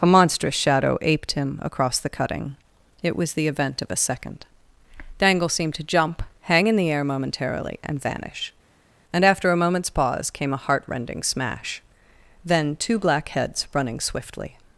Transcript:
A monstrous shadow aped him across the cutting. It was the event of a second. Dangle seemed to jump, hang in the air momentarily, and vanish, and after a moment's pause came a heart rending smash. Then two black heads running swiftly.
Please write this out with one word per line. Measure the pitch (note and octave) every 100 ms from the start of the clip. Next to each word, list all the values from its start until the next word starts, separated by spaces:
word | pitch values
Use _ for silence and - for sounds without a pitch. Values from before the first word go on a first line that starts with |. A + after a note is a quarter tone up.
A | E3+
monstrous | F#3 F3 - -
shadow | - - C3+ C3+ C3
aped | - D3+ -
him | - C#3 C#3+
across | C#3+ - B2+ -
the | C#3+
cutting. | - C3 - A#2+ C#3 _ _ _ _
It | E3+
was | - E3
the | - D#3
event | C#3+ C3+ C3+
of | -
a |
second. | - - C3 - - - _ _ _ _ - - -
Dangle | G3 F#3 E3+
seemed | - D#3+
to | D3+
jump, | D#3 F3 D#3+ E3 - _
hang | - E3+ G#3
in | A3
the | E3+
air | D3
momentarily, | C#3+ C3+ C3+ - B2+ - - -
and | - D3
vanish, | - - - - - _ _ _ _ _ _
and | F3
after | G3 F#3+ F#3
a | F3
moment's | F3 F3+ F3+
pause | - C3 - -
came | - C#3+
a | C3+
heart | - C#3 -
rending | B2+ A#2 -
smash. | - - B2 - - - _ _ _ - - -
Then | E3+ E3 D3 D#3
two | - A3+
black | F#3 D3 -
heads | C3+ A#2+ - -
running | C#3+ B2+ A#2
swiftly. | - C3+ - - - - _